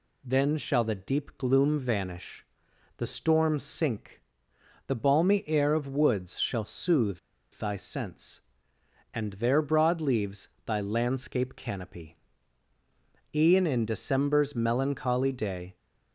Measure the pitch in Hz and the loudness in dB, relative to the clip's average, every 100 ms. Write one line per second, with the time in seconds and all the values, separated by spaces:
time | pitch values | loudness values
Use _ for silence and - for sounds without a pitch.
0 | _ _ 123 131 143 151 - 127 110 101 | _ _ -2 0 2 0 0 0 2 -2
1 | - 139 - _ 127 135 143 151 123 104 | -2 -2 -2 _ 2 4 4 0 0 -2
2 | 92 90 - - _ _ _ _ _ _ | -2 -8 -12 -18 _ _ _ _ _ _
3 | 117 - - 156 160 151 - - 151 110 | -6 -2 0 2 2 0 -2 -2 0 -2
4 | - - _ _ _ _ _ _ - 127 | -8 -20 _ _ _ _ _ _ -6 0
5 | 135 143 180 202 - 156 143 156 139 135 | 2 4 4 2 2 2 2 0 -2 2
6 | 151 104 90 - - 120 104 - - 156 | 2 2 -4 -4 -2 -2 -4 -6 0 2
7 | 107 95 _ _ _ - 107 101 - 139 | 2 -2 _ _ _ -8 -6 -4 -6 -6
8 | 104 - - - _ _ _ _ _ _ | -6 -8 -10 -10 _ _ _ _ _ _
9 | _ 117 107 98 117 143 143 156 160 175 | _ -4 -4 0 2 2 2 2 2 2
10 | 147 117 101 98 - _ - 107 101 113 | 0 0 0 -6 -12 _ -4 -2 0 0
11 | 120 131 - 127 127 - - 98 90 87 | 0 -2 -4 -4 -4 -6 -8 -6 -8 -12
12 | 80 _ _ _ _ _ _ _ _ _ | -14 _ _ _ _ _ _ _ _ _
13 | _ _ _ 151 160 185 180 123 113 107 | _ _ _ 2 4 4 4 0 0 -2
14 | - 131 143 147 139 120 117 120 135 139 | 0 0 2 2 0 0 0 0 -2 -2
15 | 127 127 135 131 104 92 90 - _ _ | -2 0 -2 -2 -4 -4 -8 -14 _ _
16 | _ | _